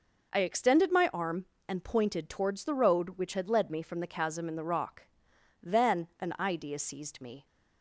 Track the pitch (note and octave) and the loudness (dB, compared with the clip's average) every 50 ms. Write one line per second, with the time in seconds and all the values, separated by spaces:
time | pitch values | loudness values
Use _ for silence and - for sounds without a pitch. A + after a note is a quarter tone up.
0 | _ _ _ _ _ _ - G3+ F#3+ E3+ - - - B3 C4+ D#4+ F#4+ E4 F4+ F4+ | _ _ _ _ _ _ -2 0 0 0 -4 0 4 6 6 6 6 6 4 2
1 | F4+ - - F3 E3+ E3 E3 F#3+ F#3 _ _ _ _ - F#3+ F3+ _ - - A3+ | 2 2 0 -2 -2 -2 -2 -4 -6 _ _ _ _ -6 -6 -6 _ 0 2 2
2 | G#3+ G#3 - F3 D#3+ - - - F#3+ G3 G3+ G3 - D#4 D4 C4 B3 G3+ F3 F3 | 2 2 0 -4 -6 -6 -4 -2 -2 -2 -2 -2 -4 -4 0 4 6 6 6 4
3 | F3 F3+ F3+ F#3 F#3 F3 - G3 F3+ F3+ A3+ A3 F#3+ C#3+ D#3 D#3+ D#3+ - F3 E3+ | 2 -4 -4 -6 -6 -4 -4 -6 -2 2 2 2 2 0 -4 -8 -6 -6 -6 -6
4 | F3 E3+ - F3+ D#3+ D#3+ D#3 E3+ E3+ E3 D#3+ D#3+ D#3 E3 F3 D#3+ C3+ - _ - | -6 -6 -4 -4 -4 -2 -2 -6 -6 -6 -6 -6 -4 -2 -2 -2 -2 -4 _ -20
5 | - _ _ _ _ _ _ _ _ _ _ _ - E3+ F#3+ A3+ B3 A#3 G3 F3 | -20 _ _ _ _ _ _ _ _ _ _ _ -6 0 2 4 4 4 2 0
6 | E3 _ _ _ G3 F3 - - F3+ G3 F3+ E3 E3+ C#3+ C#3+ D3 - - D3 C#3 | -2 _ _ _ -6 -6 -4 -2 -2 -2 -2 -4 -6 -8 -6 -6 -6 -8 -8 -10
7 | D3+ D3 - - C3 B2 A#2 C#3 _ _ _ _ _ _ _ _ | -12 -12 -14 -14 -14 -14 -14 -16 _ _ _ _ _ _ _ _